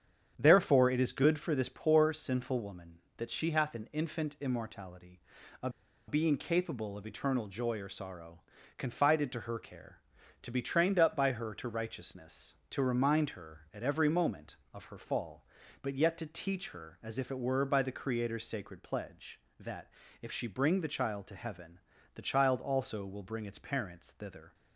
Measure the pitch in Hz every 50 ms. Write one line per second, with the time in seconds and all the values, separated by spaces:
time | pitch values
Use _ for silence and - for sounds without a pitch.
0 | _ _ _ _ _ _ _ - 120 151 180 196 - - 143 127 127 127 127 123
1 | 127 123 - - 135 156 156 147 - - 156 131 127 - - - - 156 156 156
2 | 156 156 151 - - - 131 127 - - 131 123 107 101 95 87 85 85 82 -
3 | _ _ _ - 120 - - - 160 165 151 156 151 151 - 113 104 - - 151
4 | 156 - - - 156 151 - _ 143 131 123 120 113 110 - - 98 92 90 90
5 | 87 90 90 - _ _ - - - - - - - 127 - _ _ _ _ _
6 | _ - - 151 160 165 147 - - - 165 175 175 - 143 107 110 104 101 101
7 | 98 110 107 - - 139 131 123 107 101 92 107 123 117 113 104 98 98 - -
8 | 101 95 92 87 82 82 85 85 _ _ _ - - - _ - - 123 - -
9 | 143 147 160 151 147 127 - 117 - 117 117 110 - - - 85 85 87 - _
10 | _ _ _ - - - _ _ - - 117 127 120 - - 170 170 190 196 175
11 | 165 160 - - 139 135 123 107 117 110 104 - - 120 107 113 113 110 - -
12 | 107 - - 90 80 78 - - - - - _ _ _ - 143 135 127 123 127
13 | 135 143 151 156 151 - - - 82 80 78 - - - - 104 113 135 139 156
14 | 156 147 160 175 175 131 95 73 76 - - _ _ _ - 101 - - 101 95
15 | - - 139 117 87 82 73 76 _ _ _ - - - - - - 135 139 131
16 | 143 165 160 - 165 151 - - - 196 196 185 - - - 85 82 80 85 _
17 | - 113 104 123 127 - 135 131 139 127 131 135 139 135 143 135 131 131 - -
18 | - 139 123 117 120 117 113 110 - - - 104 98 - 98 85 - - - 123
19 | 92 - 87 - - - - _ _ _ _ _ 104 117 104 90 87 _ _ -
20 | - - - _ - 117 - - - 110 92 123 135 151 180 196 170 147 - -
21 | 131 113 104 101 98 - 101 - - 120 98 - 85 82 85 90 _ _ _ _
22 | _ _ _ - - - - 135 139 135 131 120 - 143 135 135 123 - - 104
23 | 98 98 95 104 95 92 110 113 107 101 - - - - - 135 110 90 87 87
24 | - - - _ 104 98 - 82 78 80 _ _ _ _ _